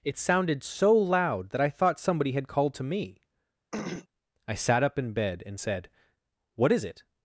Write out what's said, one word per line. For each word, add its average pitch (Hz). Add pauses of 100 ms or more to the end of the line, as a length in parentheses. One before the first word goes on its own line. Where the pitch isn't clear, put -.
It 139
sounded 180
so -
loud 180
that 127
I 143
thought 175
somebody 147
had 135
called 143
to -
me. 135 (1300)
I 107
sat 120
up 139
in 120
bed 101
and 101
said, 95 (680)
'What 131
is 226
it?' - (200)